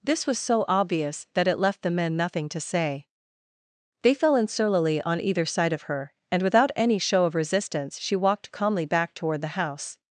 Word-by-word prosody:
This 305 +2 0
was 265 -5 0
so 225 -4 +1
obvious 175 -6 -1
that 180 -1 +2
it 180 -2 +2
left 195 0 +1
the 180 - -1
men 170 -2 -1
nothing 170 -2 -2
to 160 +1 -7
say. 150 -4 -3 0.9
They 245 +3 +5
fell 300 -1 +4
in 225 -3 +2
surlily 185 -9 +1
on 170 +1 -1
either 185 -2 0
side 165 0 0
of 155 - -4
her, 140 -1 -6 0.2
and 180 0 +2
without 225 +9 +5
any 225 -2 +3
show 185 0 +3
of 170 -1 -1
resistance 160 -3 -2
she 200 - -2
walked 195 +1 0
calmly 205 -5 -1
back 170 +2 0
toward 160 -3 -3
the 155 +3 -6
house. 150 -5 -5
175 Hz, 200 wpm, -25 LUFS, 160-205 Hz, 0.9 s, They